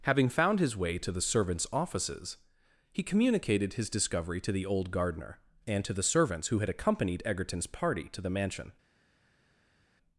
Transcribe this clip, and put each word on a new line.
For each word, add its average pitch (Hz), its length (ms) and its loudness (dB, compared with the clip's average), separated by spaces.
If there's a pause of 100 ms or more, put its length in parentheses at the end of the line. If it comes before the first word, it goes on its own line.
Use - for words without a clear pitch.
Having 131 260 4
found 185 300 4
his 131 160 2
way 87 220 0
to - 140 -4
the 90 100 -2
servants' 90 500 2
offices, - 680 -4 (540)
he 190 120 -2
communicated 175 720 2
his 107 160 -4
discovery 90 520 -2
to - 100 -2
the 95 140 0
old 95 240 0
gardener 87 500 -2 (280)
and 98 180 0
to - 80 -4
the 95 100 -2
servants 104 440 2
who 107 140 2
had 104 100 0
accompanied 95 560 0
Egerton's 92 400 -4
party - 440 -4
to - 120 -10
the 90 80 -4
mansion. 98 420 -4 (1500)